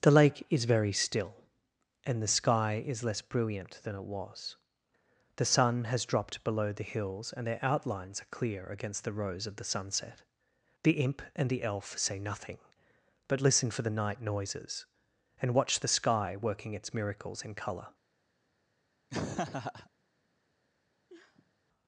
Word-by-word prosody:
The 150 - +10
lake 145 -1 +8
is 120 - +3
very 110 -4 +4
still, - - +1 0.7
and 120 -5 -1
the 105 0 +6
sky 110 -3 +3
is 130 -6 -4
less 110 -3 -1
brilliant 110 -6 -3
than 110 -2 -5
it 95 - -9
was. 100 -2 -8 0.8
The - - +1
sun 120 -1 +6
has 120 0 0
dropped 105 -5 -1
below 105 -2 0
the 105 - -6
hills, 100 0 -5
and 125 - -7
their 115 0 -2
outlines 120 -9 -1
are - - -13
clear 100 -7 -3
against 105 +1 -6
the 115 - -4
rose 100 -1 -3
of 105 -1 -9
the 120 - -9
sunset. 100 -4 -2 0.6
The 160 - +7
Imp 140 -3 0
and 135 -3 0
the 125 - 0
Elf 100 -3 -4
say 100 - +2
nothing, 105 +1 -7 0.7
but 135 -1 +1
listen 135 -2 +7
for - - -3
the 115 - 0
night 105 +1 -2
noises, 100 -3 -4 0.5
and 125 -2 +1
watch 135 0 +4
the - - +3
sky 90 - +3
working 105 +2 -4
its 105 - -7
miracles 105 -2 -5
in - - -9
colour. - - -7
110 Hz, 150 wpm, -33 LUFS, 100-125 Hz, 0.8 s, The